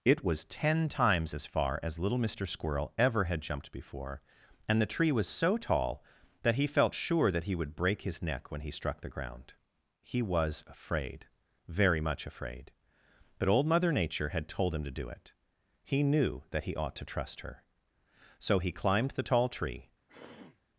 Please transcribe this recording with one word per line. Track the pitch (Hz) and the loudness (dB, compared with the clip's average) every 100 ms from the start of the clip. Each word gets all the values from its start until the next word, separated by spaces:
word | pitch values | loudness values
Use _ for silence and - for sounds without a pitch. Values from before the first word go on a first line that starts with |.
"It | - 143 | 4 4
was | 92 80 | 2 0
ten | - - 151 160 160 | -2 -2 0 2 0
times | - 117 90 80 | 2 4 4 0
as | 73 - | -4 -2
far | 78 69 69 | 0 0 0
as | 82 80 | -4 -2
little | 95 123 | 0 0
Mister | 110 - 98 | -2 -2 -6
Squirrel | - 80 71 73 - | -2 -2 -2 -2 2
ever | 127 113 87 | 2 2 0
had | 85 | -2
jumped | - 71 - | -2 -6 -6
before, | - - 69 67 69 _ _ - _ - | -14 -10 -8 -8 -8 _ _ -20 _ 0
and | 110 | 2
the | 110 | 2
tree | - 165 | 2 2
was | 123 98 | 2 0
so | - 170 233 | 0 0 0
tall | - 78 64 62 - - - _ | 0 0 0 -4 -12 -20 -20 _
that | 117 117 | 0 2
he | 143 | 2
felt | - 110 | 4 4
sure | - - 170 113 | 2 0 2 4
that | 85 | 2
he | 87 87 | -2 -2
would | 76 76 | -4 0
break | 90 104 | 0 0
his | 98 85 | -4 -4
neck | 85 67 - | -2 -4 -6
when | 76 | -8
he | 73 | -6
struck | - 76 - | -4 -4 -4
the | 69 | -8
ground. | - 64 60 - - _ _ _ _ | -8 -8 -10 -18 -20 _ _ _ _
He | - 123 | -6 -4
was | 107 87 80 76 - | 0 2 2 -2 -8
afraid, | - - 82 65 71 - _ _ _ - | -20 -4 -2 -2 -10 -18 _ _ _ -6
very | 85 98 80 | 2 4 4
much | 78 73 80 | 0 -4 -8
afraid. | - 62 60 - _ _ _ _ _ _ _ | -8 -10 -10 -16 _ _ _ _ _ _ _
But | 92 | 4
Old | 110 151 | 4 4
Mother | 165 175 | 2 2
Nature | 135 80 - 76 | 2 0 -2 -2
had | 85 76 | -2 -4
told | - 92 | 0 0
him | 78 | 0
to | 71 | -4
do | 67 60 | -6 -8
it. | - - _ _ _ _ _ | -10 -16 _ _ _ _ _
He | - 139 | -2 0
knew | 143 151 98 64 - | 2 4 2 -2 -6
that | 78 | -4
he | 95 80 | -4 -4
ought | 73 - | -4 -6
to | 71 | -6
trust | - 69 - | -6 -6 -10
her. | 64 60 _ _ _ _ _ _ - _ | -14 -14 _ _ _ _ _ _ -20 _
So | - 98 | 2 2
he | 92 | 2
climbed | - 101 101 131 | 0 2 2 2
the | - | -2
tall | - 120 123 | 2 2 2
tree. | - 73 60 - _ _ - - - 190 _ _ | -2 -4 -4 -12 _ _ -20 -20 -18 -20 _ _